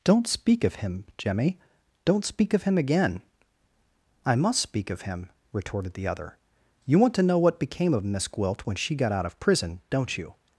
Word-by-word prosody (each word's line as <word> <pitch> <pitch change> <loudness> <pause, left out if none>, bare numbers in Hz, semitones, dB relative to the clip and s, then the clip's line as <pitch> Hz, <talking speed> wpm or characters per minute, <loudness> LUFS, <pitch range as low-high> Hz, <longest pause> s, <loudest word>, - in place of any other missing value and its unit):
"Don't 230 +6 +5
speak 235 0 +3
of - - +1
him, 95 -1 -7
Jemmy 120 - -1 0.5
don't 200 +4 +3
speak 215 -1 0
of 210 - +3
him 195 -2 +2
again!" 145 - +2 1.0
"I 125 - +3
must 220 - +3
speak 105 -4 -2
of 95 -2 -6
him," 90 -1 -9 0.2
retorted 100 -2 -5
the 95 0 -7
other. 90 -1 -7 0.5
"You 145 +6 +5
want 245 +3 +6
to 190 - +4
know 180 -1 +4
what 170 -1 +4
became 160 +4 0
of 105 - 0
Miss 100 -2 -2
Gwilt 95 0 -3
when 105 -5 -5
she 155 - -2
got 130 -6 0
out 95 -3 -1
of 85 - -9
prison, 90 - +1
don't 135 -3 -1
you? - - -10
130 Hz, 200 wpm, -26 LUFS, -, 1.0 s, want